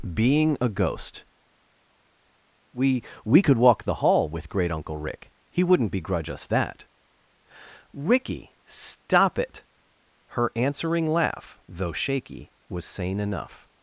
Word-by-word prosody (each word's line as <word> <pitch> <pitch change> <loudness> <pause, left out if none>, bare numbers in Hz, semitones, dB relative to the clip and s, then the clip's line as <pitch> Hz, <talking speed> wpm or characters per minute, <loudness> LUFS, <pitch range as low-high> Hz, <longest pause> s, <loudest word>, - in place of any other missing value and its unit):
"Being 145 - +3
a 125 - +1
ghost. 105 - -4 1.5
We 130 -1 +1 0.2
we 150 - +7
could 140 -8 +4
walk 120 -3 +6
the - - -2
hall - - +3
with 80 +1 -9
Great 90 -3 -1
uncle 80 -1 -6
Rick; 75 0 -9 0.2
he 180 - +1
wouldn't 180 - +3
begrudge 85 -3 -3
us - - -5
that." - - -2 1.1
"Ricky! 235 - -1
Stop - - +4
it!" - - -5 0.7
Her 120 -1 -1
answering 155 +6 0
laugh, 165 +1 -1
though 85 -1 -5
shaky, 135 - -4 0.2
was 90 -1 -6
sane 95 +2 -2
enough. 100 -1 -7
120 Hz, 125 wpm, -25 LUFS, 90-150 Hz, 1.5 s, we